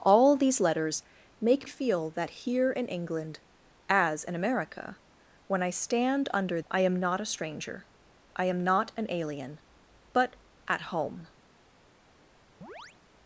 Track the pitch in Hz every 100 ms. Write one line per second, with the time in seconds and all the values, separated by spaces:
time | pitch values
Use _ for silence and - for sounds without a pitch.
0 | 202 208 269 277 269 254 180 160 156 151
1 | - - - _ 220 277 - - 262 180
2 | 160 165 165 - - 247 262 - 240 175
3 | 170 160 160 151 _ _ _ _ - 196
4 | 170 156 - 170 196 247 156 - - -
5 | _ _ _ _ - 190 180 - - 240
6 | 254 277 277 202 185 170 - - 185 185
7 | 180 185 214 - 160 147 - - - _
8 | _ _ _ - 185 180 180 190 226 -
9 | 214 175 156 143 135 151 _ _ _ -
10 | _ 247 254 - _ _ - 170 160 170
11 | 127 - 165 - _ _ _ _ _ _
12 | _ _ _ _ _ _ 240 571 - -
13 | _ _